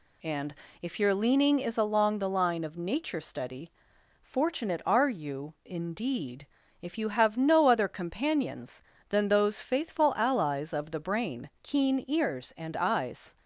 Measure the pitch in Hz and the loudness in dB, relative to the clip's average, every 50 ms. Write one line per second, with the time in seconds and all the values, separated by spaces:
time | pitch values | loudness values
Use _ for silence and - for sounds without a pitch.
0 | _ _ _ _ - 160 151 143 143 147 143 - - - - _ - 175 - - | _ _ _ _ -6 -4 -4 -4 -4 -6 -8 -12 -20 -20 -16 _ -10 -10 -2 0
1 | 208 202 196 196 214 240 262 277 285 285 285 269 - 233 226 233 214 214 214 214 | 2 2 2 2 2 2 4 4 4 4 4 2 0 -2 0 0 -2 2 2 2
2 | 208 208 214 208 196 190 190 190 180 175 170 165 165 151 160 170 170 185 240 330 | 2 2 2 0 -2 0 2 2 2 2 0 -2 -4 -6 -6 -6 -4 -2 -2 -4
3 | 330 - - 160 - - - 151 127 127 127 127 165 - _ _ _ _ _ _ | -4 -4 -6 -6 -8 -6 -6 -6 -6 -6 -8 -12 -12 -14 _ _ _ _ _ _
4 | _ _ _ _ _ - - 262 294 339 330 - 240 196 175 160 - - 190 240 | _ _ _ _ _ -4 0 0 0 0 0 -4 -2 -2 -2 -2 0 2 2 4
5 | 285 277 226 165 151 143 139 135 143 156 - _ _ - 185 170 170 170 165 165 | 2 2 0 -4 -6 -6 -6 -6 -8 -10 -14 _ _ -8 -6 -6 -4 -6 -6 -4
6 | 220 262 269 233 151 123 123 139 - _ _ _ _ _ _ _ - 175 - 220 | -4 -2 -2 -2 -4 -6 -8 -12 -16 _ _ _ _ _ _ _ -14 -10 -6 -4
7 | 214 220 208 240 226 214 208 240 262 285 320 320 311 262 240 220 208 185 - - | -6 -2 2 4 2 4 4 2 4 6 6 8 8 6 6 6 2 -2 -2 -6
8 | 175 170 - - 277 302 311 294 247 139 123 127 120 - - - _ _ _ _ | -6 -6 -4 -2 -2 0 2 2 0 -2 -6 -10 -12 -14 -16 -20 _ _ _ _
9 | _ _ - 208 208 196 202 208 208 208 208 - - - 254 277 330 - - - | _ _ 0 0 4 4 4 4 4 2 0 -4 -4 -2 -2 -2 -2 -4 0 2
10 | 311 285 - - 214 254 269 220 160 147 143 139 151 156 - 147 147 156 160 151 | 2 2 4 2 0 2 2 2 2 2 0 -2 -4 -4 -4 -4 -4 -4 -8 -6
11 | 151 185 202 226 247 175 123 117 123 - _ _ - - - 285 269 269 269 262 | -4 -2 -2 -2 -2 -4 -6 -8 -10 -14 _ _ -10 -2 0 2 2 2 2 0
12 | - - 285 330 302 185 139 127 127 - - - 165 160 160 - 175 196 226 175 | -2 -2 0 0 0 0 -2 -4 -8 -12 -10 -8 -8 -6 -2 -2 0 0 0 0
13 | 131 120 120 - - - - _ _ | -2 -4 -8 -10 -14 -16 -18 _ _